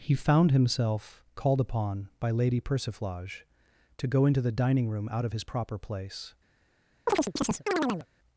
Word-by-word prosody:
He 145 Hz, +1 st, +3 dB
found 155 Hz, +5 st, +5 dB
himself 120 Hz, -5 st, +1 dB
called 135 Hz, -2 st, +2 dB
upon 100 Hz, -5 st, -4 dB
by 115 Hz, -, -1 dB
Lady 120 Hz, +1 st, +2 dB
Persiflage 100 Hz, -8 st, -5 dB, 0.5 s
to -, -, -2 dB
go 135 Hz, +2 st, +4 dB
into 140 Hz, -1 st, +4 dB
the 125 Hz, -1 st, 0 dB
dining 125 Hz, +1 st, +2 dB
room 105 Hz, 0 st, -4 dB
out 115 Hz, +2 st, -2 dB
of 115 Hz, -, -4 dB
his 110 Hz, -1 st, -5 dB
proper 110 Hz, -3 st, -6 dB
place. 95 Hz, 0 st, -9 dB
120 Hz, 135 wpm, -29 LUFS, 105-135 Hz, 0.5 s, found